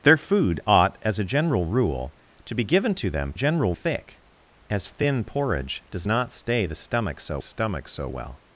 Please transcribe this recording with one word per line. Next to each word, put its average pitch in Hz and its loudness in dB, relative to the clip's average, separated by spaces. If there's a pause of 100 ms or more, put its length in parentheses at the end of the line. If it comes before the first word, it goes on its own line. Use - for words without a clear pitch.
Their 156 8
food 139 2
ought, 95 6
as 107 0
a 107 0
general 123 0
rule, 80 0 (300)
to - -8
be 120 0
given 196 2
to 92 -2
them 71 -2
general 135 0
thick, - -6 (500)
as 101 -2
thin 139 0
porridge 98 -2
does 92 -6
not 117 0
stay 117 -2
the 82 -6
stomach 104 -4
so 73 -4
stomach 98 -4
so 69 -6
well. 62 -10 (140)